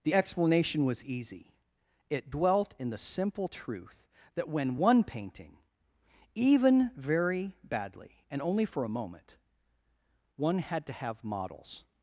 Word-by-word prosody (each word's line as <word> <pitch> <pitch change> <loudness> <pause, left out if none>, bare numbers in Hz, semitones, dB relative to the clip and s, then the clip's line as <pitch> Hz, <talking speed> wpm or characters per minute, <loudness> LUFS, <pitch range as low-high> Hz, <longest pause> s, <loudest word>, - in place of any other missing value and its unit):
The 155 - +2
explanation 170 -5 +3
was 125 -3 -1
easy: 120 -8 -9 0.6
it 135 -3 -4
dwelt 185 +8 +2
in 125 -2 -4
the 110 - -7
simple 195 - -2
truth 100 - -11 0.3
that 170 -1 -4
when 140 -4 -2
one 230 +6 +7
painting, 105 - -13 0.8
even 260 +1 +6
very 180 +7 0
badly 100 -2 -8
and 140 0 -5
only 200 +7 +1
for 140 -9 -4
a 115 - -5
moment, 105 -8 -8 1.0
one 160 +6 +1
had 165 -3 -4
to - - -7
have 115 -3 -8
models. 95 -5 -8
155 Hz, 135 wpm, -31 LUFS, 120-190 Hz, 1.0 s, one